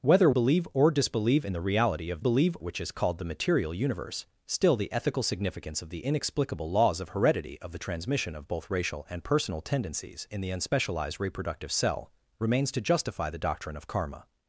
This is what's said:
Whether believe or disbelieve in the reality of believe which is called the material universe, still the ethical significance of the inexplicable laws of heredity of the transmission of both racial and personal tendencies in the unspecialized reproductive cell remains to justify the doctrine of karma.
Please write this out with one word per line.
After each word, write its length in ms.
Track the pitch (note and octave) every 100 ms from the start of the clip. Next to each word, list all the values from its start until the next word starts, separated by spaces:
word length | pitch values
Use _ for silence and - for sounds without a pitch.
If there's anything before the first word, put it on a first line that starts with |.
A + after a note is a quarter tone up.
Whether 280 | B2 F#3+ F3
believe 360 | B2 A#2+ F3 E3+
or 200 | C#3 D3+
disbelieve 520 | C#3+ - A#2 G#2+ D3
in 80 | A#2+
the 80 | F2
reality 500 | F#2 G2+ A#2 D#2+ E2
of 120 | E2
believe 360 | A#2+ A#2+ F3 D#3+
which 160 | F2 -
is 140 | F2
called 240 | - F#2 E2+
the 80 |
material 480 | E2+ D#2 - D#3+ D#2+
universe, 540 | F2 C3+ F#2 B1 - - _
still 320 | - - F#3 A#2
the 160 | G2+
ethical 300 | A#2+ - C3+
significance 580 | - F2+ G2 - - D#2+
of 80 | E2
the 160 | E2+
inexplicable 680 | C3 D3+ - - C#3 D#2+ D#2+
laws 300 | G2 A2+ E2+
of 80 | F2
heredity 500 | G2 B2 G#2 C#2+ D2
of 100 | F2
the 60 | E2+
transmission 560 | - E2+ F#2+ C#3 -
of 120 | D#2 D2
both 220 | E2+ -
racial 380 | F#2 F2 D2+ -
and 160 | F2
personal 380 | - D3 - D#2+
tendencies 680 | - C#3 F2+ D#2 - F2+ -
in 120 | G2+
the 80 | F#2+
unspecialized 680 | F#2 - C#3 - E2+ D2+ -
reproductive 520 | G2 - E2 D2 D2+
cell 400 | - A#2 D2+ - _ _ _
remains 320 | A2 B2 C#3
to 100 | B2+
justify 480 | G#2 E3+ - - D#2
the 80 | D#2
doctrine 400 | E2+ D2+ - D2
of 80 | -
karma. 400 | G#2 D2+ C2+ - _